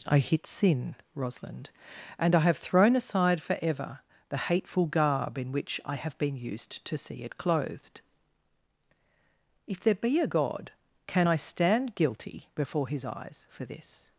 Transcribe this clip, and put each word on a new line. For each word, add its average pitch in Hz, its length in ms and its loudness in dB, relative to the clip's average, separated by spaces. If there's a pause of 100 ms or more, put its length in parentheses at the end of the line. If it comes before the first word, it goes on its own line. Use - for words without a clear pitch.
I 147 140 6
hit - 280 2
sin, 127 480 2 (180)
Rosalind, 123 560 -8 (480)
and 170 160 4
I 165 60 8
have 165 180 4
thrown 208 380 4
aside 180 460 2
for - 200 -2
ever 143 380 -2 (300)
the 135 80 -2
hateful 175 480 0
garb 139 520 0
in 127 140 -4
which - 320 -4
I 143 120 -4
have 151 220 -8
been 143 180 0
used - 500 -10
to 156 120 -4
see - 260 -8
it - 140 -10
clothed. - 640 -2 (1700)
If 196 140 -6
there 214 120 4
be 247 260 0
a 277 80 2
God, - 460 -2 (340)
can 175 220 2
I 170 100 4
stand 208 600 0
guilty - 600 -2
before 143 320 -2
his 139 180 -4
eyes - 440 -10
for - 160 -10
this?" - 540 -16